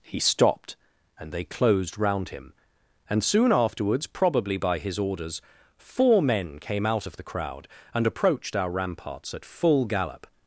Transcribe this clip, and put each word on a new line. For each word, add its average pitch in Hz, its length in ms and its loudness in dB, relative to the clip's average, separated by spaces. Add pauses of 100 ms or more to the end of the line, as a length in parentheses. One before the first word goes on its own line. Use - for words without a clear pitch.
He - 180 -8
stopped, - 560 0 (440)
and 80 120 -10
they 85 120 -4
closed 98 540 0
round 101 320 -2
him, 67 260 -14 (560)
and 107 140 2
soon 233 280 4
afterwards, 117 560 2
probably 113 500 0
by 90 220 0
his 92 180 -4
orders, 92 440 -4 (360)
four 240 440 4
men 95 380 0
came 104 260 -2
out 110 220 -2
of 92 100 -10
the - 80 -14
crowd, 71 440 -8 (260)
and 117 120 0
approached 143 500 0
our 92 140 -2
ramparts 87 640 -6
at - 120 -12
full 143 400 2
gallop. 95 420 -4 (180)